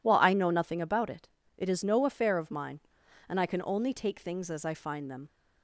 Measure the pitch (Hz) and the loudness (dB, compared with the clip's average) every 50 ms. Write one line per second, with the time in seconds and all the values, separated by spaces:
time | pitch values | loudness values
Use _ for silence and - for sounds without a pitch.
0 | - 220 208 - - 185 190 196 185 175 170 170 170 - 165 170 170 160 202 226 | 4 4 6 6 6 6 4 4 2 2 2 2 0 0 -4 -6 -2 -2 0 -2
1 | 240 - 127 - - _ _ _ _ _ _ - 190 180 185 170 - 196 214 240 | -2 -2 -8 -12 -16 _ _ _ _ _ _ -6 -2 -2 -2 0 0 2 2 2
2 | 277 269 - - 233 214 190 170 156 - 151 147 143 135 139 147 _ _ _ _ | 2 0 0 0 0 2 2 0 -2 -4 -6 -8 -6 -8 -10 -14 _ _ _ _
3 | _ _ - - - - 170 190 180 170 - 180 - - 196 208 233 269 262 - | _ _ -20 -20 -10 -4 0 0 0 0 0 -4 -2 -2 -2 0 0 -2 -4 -2
4 | - 202 185 - - 180 175 185 180 170 160 151 - 160 160 - - 156 147 147 | -4 -4 -4 -4 -8 -6 -6 -6 -6 -6 -8 -4 -4 -6 -6 -6 -6 -6 -6 -6
5 | 143 135 131 127 143 147 _ _ _ _ _ _ | -8 -10 -10 -12 -14 -16 _ _ _ _ _ _